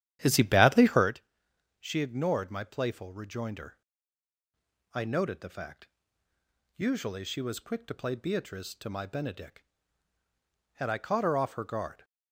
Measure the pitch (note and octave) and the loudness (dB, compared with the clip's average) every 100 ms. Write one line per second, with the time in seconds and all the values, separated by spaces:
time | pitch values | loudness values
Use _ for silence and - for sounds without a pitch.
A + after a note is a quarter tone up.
0 | _ _ C#3 - A2 G2 B2 A#3+ A#3+ B2+ | _ _ 2 4 6 10 10 10 6 6
1 | F#2+ - _ _ _ _ _ _ - D#3+ | 4 0 _ _ _ _ _ _ -6 -4
2 | C#3 A#2+ E3 C3 F#2 G2 G#2 - B2 - | -4 -2 0 -2 -2 -8 -8 -4 -4 -4
3 | F#2 G2 G#2 A#2 A#2 G#2 C#2+ _ _ _ | -12 -12 -10 -8 -6 -8 -12 _ _ _
4 | _ _ _ _ _ _ _ _ _ B2 | _ _ _ _ _ _ _ _ _ -6
5 | A2+ C#3+ F#3+ F#2 F#2 - D2+ - - _ | -2 -2 -2 -6 -10 -12 -12 -14 -20 _
6 | _ _ _ _ _ _ _ - G#3+ C4 | _ _ _ _ _ _ _ -6 -4 -2
7 | A2 F#2+ F#2+ - B2 A2 - A3+ - - | -4 -6 -8 -6 -6 -6 -8 -8 -8 -8
8 | B2+ B2 E3 G3+ - F#2+ F#2+ - A2 G2 | -6 -4 -2 -4 -6 -12 -12 -10 -8 -6
9 | F#2+ C#3+ C#3+ F#2 D#2+ - _ _ _ _ | -6 -6 -6 -8 -16 -18 _ _ _ _
10 | _ _ _ _ _ _ _ _ A#2+ A2 | _ _ _ _ _ _ _ _ -4 -4
11 | - G#3+ F#3+ C#3+ C3+ - A2 A2+ F#2 - | -2 0 2 2 0 -4 -6 -4 -6 -10
12 | _ _ _ | _ _ _